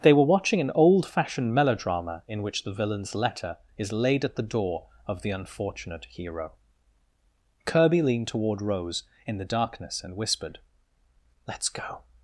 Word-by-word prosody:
They 155 - +10
were 145 0 +8
watching 190 +5 +4
an 135 -5 0
old 175 +3 +7
fashioned 135 -9 -1
melodrama 90 - +1
in 105 -2 -6
which 105 0 -3
the 100 - -7
villain's 105 -1 -3
letter - - -3 0.2
is 105 -1 -5
laid 130 +6 +2
at 140 - -2
the 125 - -2
door 105 -7 -3 0.2
of 95 -4 -6
the 105 - -3
unfortunate 95 -3 -7
hero. 85 -2 -9 1.1
Kirby 165 +1 +6
leaned 120 -5 +1
toward 110 -2 -2
Rose 90 -5 -3 0.2
in 110 -3 -5
the 95 - -7
darkness 115 +3 -3
and 90 0 -13
whispered, 110 0 -2 0.9
"Let's - - -2
go." - - -10
110 Hz, 155 wpm, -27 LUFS, 95-135 Hz, 1.1 s, They